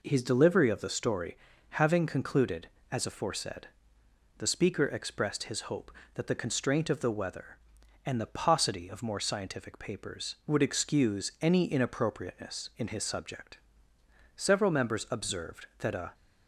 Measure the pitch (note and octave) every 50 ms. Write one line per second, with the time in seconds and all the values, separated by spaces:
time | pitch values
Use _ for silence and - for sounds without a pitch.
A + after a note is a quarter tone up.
0 | - - C#3+ C3 B2 - B2+ B2 D3+ F3 F3+ G3 D3 A#2 G2+ - - F#2+ - -
1 | - B2 G#2+ F2+ E2+ F2 - _ - _ - _ _ - - - D#3 D#3 E3+ F3
2 | E3 - - C#3 B2 - - C#3+ B2 F#2+ F2+ E2 - - _ _ _ _ - B2
3 | - F#2+ - - A2+ G2 F2 - - - - - - - _ _ _ _ _ _
4 | _ _ _ _ _ _ _ - G#2+ - - - E3+ F#3 E3+ - C#3+ - - A2
5 | - - - - A2+ G2+ - - - - A2+ - - - G#2+ F#2+ - - - -
6 | - - _ - - - B2+ - - A#2 - - - C#3 C3+ D#3+ D#3 - D3 -
7 | - A#2+ G#2+ G#2 F#2+ F2+ - - - - - _ _ _ - - - - _ -
8 | _ C#3 B2+ A#2 G#2 - _ - - E3 E3 D3 - - G2+ F#2 E2+ F#2 G#2 G2
9 | A#2 A2+ G#2 F#2+ - - - G#2 G2 F#2+ - F#2+ - - - _ - - G2+ -
10 | - G2 F#2 F#2+ - - - _ _ - D3+ D3 C#3+ C3 - - - - D3 D3
11 | C3 A2 G2+ G2 F#2+ - - _ - E3 F3+ F#3 E3+ - D#3 C3 B2 A2+ - -
12 | B2+ G#2+ - - F2+ - - - - - - - - - _ - A#2+ F#2+ G#2+ G2+
13 | - - - F#2 D#2+ - - - - - - - _ _ _ _ _ _ _ _
14 | _ _ _ _ - _ _ - - - G3 F#3+ A3 G3 D#3+ C#3 B2+ A2 A#2 G#2
15 | - - B2 A2 - - G2 F2 E2 E2+ F2 - - _ _ _ - A2+ G2+ F#2
16 | E2+ F2 - _ _ _ _ _ _